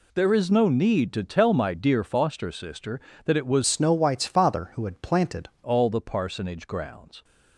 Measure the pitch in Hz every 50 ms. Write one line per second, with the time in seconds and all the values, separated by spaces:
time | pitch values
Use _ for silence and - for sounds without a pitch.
0 | _ _ _ 180 185 190 220 220 185 170 202 220 226 185 131 123 170 226 226 165
1 | 120 92 - 110 98 - - 185 220 233 214 131 107 98 90 85 98 139 135 113
2 | 95 - - 120 147 160 - - - 87 - - 92 82 76 - - 107 110 139
3 | - - - - - - 156 151 131 127 131 139 123 - - - 156 156 170 160
4 | 160 147 135 127 - - - 180 185 151 - 82 90 - - - 110 98 90 _
5 | - - 165 180 180 - - 85 80 - _ _ _ 123 120 120 123 113 101 113
6 | - - - 101 92 92 - - 98 90 87 82 - - - 87 76 69 - -
7 | 82 78 - - _ _ _ _ _ _ _